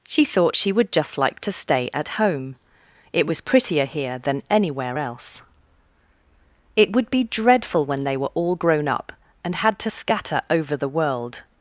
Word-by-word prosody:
She 305 - +4
thought 180 -10 +2
she 200 - +4
would 225 -1 +1
just 155 -4 0
like 135 -1 0
to 205 - -2
stay 125 -9 0
at 150 +8 -4
home. 140 -11 0 0.6
It - - +2
was 165 - -1
prettier 180 - +3
here 135 -3 -5
than 140 +2 -3
anywhere 145 -11 0
else. 130 -5 -6 1.3
It 210 -2 +5
would 250 -1 +1
be 255 -1 +2
dreadful 230 -6 +3
when 140 -1 -3
they 135 -1 -1
were 135 +1 -3
all 170 +1 0
grown 160 -4 +1
up 135 - -3 0.3
and 175 +1 -4
had 220 0 +1
to 220 - -1
scatter 220 0 0
over 155 -2 0
the 140 0 -3
world. 135 -6 -3
160 Hz, 175 wpm, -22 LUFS, 140-210 Hz, 1.3 s, It